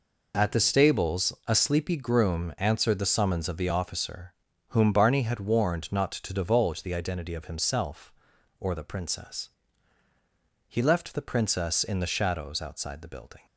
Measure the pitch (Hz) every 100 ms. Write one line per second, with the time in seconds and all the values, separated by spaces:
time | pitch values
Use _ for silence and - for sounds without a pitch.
0 | _ _ _ 104 104 117 - 135 151 120
1 | 82 90 - - - 110 - 147 156 160
2 | 123 120 101 85 85 - 101 110 - 101
3 | 98 - 101 87 80 82 90 85 90 90
4 | - - 90 _ _ _ _ 113 107 101
5 | 110 139 117 120 101 113 98 85 - 101
6 | 95 - - 98 87 120 95 80 92 87
7 | 87 90 85 82 - 82 - 123 80 -
8 | - _ _ _ _ _ 95 82 73 98
9 | 82 - 85 - - _ _ _ _ _
10 | _ _ _ _ _ _ _ - 127 170
11 | - - - 120 107 - 85 - - 95
12 | 90 - 98 85 73 76 76 - - 73
13 | 78 64 55 - _